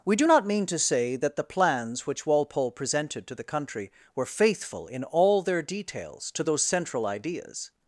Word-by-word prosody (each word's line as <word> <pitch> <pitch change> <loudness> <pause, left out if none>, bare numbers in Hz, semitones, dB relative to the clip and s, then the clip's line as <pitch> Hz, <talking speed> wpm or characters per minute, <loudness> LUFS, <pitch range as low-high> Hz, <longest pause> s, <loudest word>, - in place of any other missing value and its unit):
We 200 +3 +3
do 300 +7 +4
not 315 -8 +7
mean 205 -1 +1
to 170 -2 -2
say 125 -3 +2
that 145 +1 -2
the 150 - -2
plans 125 -8 0
which 140 - -5
Walpole 145 -4 +1
presented 150 +3 -3
to 130 - -10
the - - -10
country 140 -10 -6 0.2
were 130 - -2
faithful 215 +6 0
in 130 +1 -8
all 190 +7 +4
their 180 -2 0
details 190 +6 -8
to 160 - -2
those 155 -3 +2
central 175 -10 0
ideas. 100 +1 -6
150 Hz, 190 wpm, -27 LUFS, 130-190 Hz, 0.2 s, not